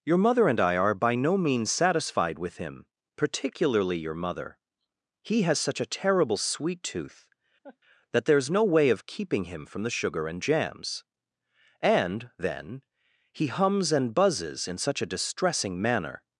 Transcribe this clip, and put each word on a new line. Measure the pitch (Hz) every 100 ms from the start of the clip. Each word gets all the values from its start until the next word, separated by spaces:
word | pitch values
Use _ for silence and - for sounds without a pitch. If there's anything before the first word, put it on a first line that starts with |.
Your | - 180
mother | 214 247 196
and | 107
I | 90 90
are | 101
by | 98 117
no | 120 143 196
means | 160 123 110
satisfied | - 175 165 - - 85 78
with | 87 -
him, | 80 65 - _ _ -
particularly | 147 - 262 - 160 110 92 87
your | 78
mother. | 80 87 73 - - _ _ _ _ _ _
He | - 226
has | 170 143
such | - -
a | 120
terrible | - 196 185 135 101
sweet | - - 151 180
tooth, | - 90 69 - _ _ _ _ 285 _ _ _ _
that | 120
there's | - 143 131
no | 190
way | 220 160 143
of | 101 -
keeping | - 202 110
him | 87 85
from | 73 -
the | 113
sugar | - 95 80 80
and | 87
jams. | 131 156 95 - - - _ _ _ _ _ _ _ _
And, | 175 214 90 104 120 -
then, | 87 69 76 131 _ _ _ _ _
he | - 147
hums | 135 196 202 165
and | 147 123
buzzes | 110 196 120 80 69 -
in | 87
such | - 139
a | 82
distressing | 90 - - 180 151 104 90
manner. | 113 117 76 - _